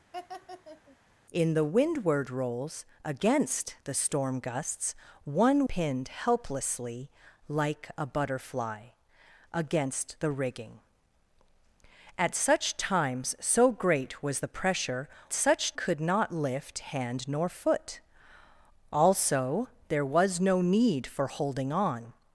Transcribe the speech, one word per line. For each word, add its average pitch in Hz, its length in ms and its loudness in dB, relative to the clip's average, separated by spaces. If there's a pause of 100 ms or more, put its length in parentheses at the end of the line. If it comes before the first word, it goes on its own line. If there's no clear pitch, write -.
(1300)
In 165 220 2
the 156 120 4
windward 175 680 2
rolls 127 540 -4 (200)
against 196 720 0 (100)
the 139 80 -8
storm 135 460 -2
gusts - 560 -6 (300)
one 247 420 4
pinned 143 460 0
helplessly, 135 1000 -4 (380)
like 151 500 -2
a 156 80 -4
butterfly, 127 760 -4 (760)
against 151 680 -2
the 156 120 0
rigging. 120 500 -6 (1400)
At 175 160 0
such - 420 2
times, 131 600 -2
so 247 320 6
great 160 500 0
was 143 200 -2
the 143 100 -4
pressure 143 600 -2 (240)
such - 420 2
could 156 280 -2
not 185 300 2
lift 143 480 -4
hand 127 480 -4
nor 147 220 -2
foot. - 500 -2 (960)
Also, 156 760 4 (200)
there 147 160 2
was 175 340 2
no 185 220 4
need 180 460 4
for 139 200 -2
holding 135 460 -4
on. 127 400 -2 (220)